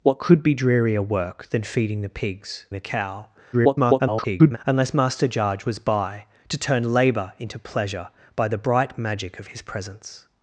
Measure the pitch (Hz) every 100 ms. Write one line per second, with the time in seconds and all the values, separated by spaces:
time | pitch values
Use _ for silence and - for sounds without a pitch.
0 | 143 131 - 170 156 131 131 123 117 107
1 | 101 101 90 - - 117 104 - 110 104
2 | 101 - 107 95 - - - 98 - 117
3 | 98 98 107 _ - 120 123 139 123 131
4 | 131 110 117 92 156 117 - 131 131 151
5 | 131 - 135 117 104 98 - 104 - 104
6 | 95 104 - _ _ 147 - 127 117 123
7 | 131 110 95 - 117 120 - 120 101 98
8 | 87 _ _ - 110 104 113 123 135 -
9 | 110 104 92 - 101 - - 107 98 101
10 | - - _ _